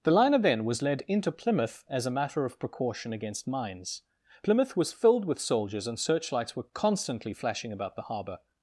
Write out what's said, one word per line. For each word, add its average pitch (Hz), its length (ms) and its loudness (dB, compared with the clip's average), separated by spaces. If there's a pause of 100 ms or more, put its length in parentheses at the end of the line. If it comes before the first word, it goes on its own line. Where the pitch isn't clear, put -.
The 160 80 4
liner 254 280 6
then 127 260 4
was 117 160 0
led 143 260 0
into 196 240 0
Plymouth 151 560 0
as 127 200 -2
a 127 40 -2
matter 139 320 -2
of 127 140 -4
precaution 120 560 -4
against 107 340 -6
mines. 104 540 -6 (440)
Plymouth 240 320 2
was 165 160 0
filled 226 320 4
with 151 160 -2
soldiers 107 480 -2
and 113 100 -6
searchlights 143 560 -2
were 123 140 -6
constantly 135 640 -2
flashing 113 400 -4
about 98 240 -6
the - 60 -8
harbor. 98 360 -8 (240)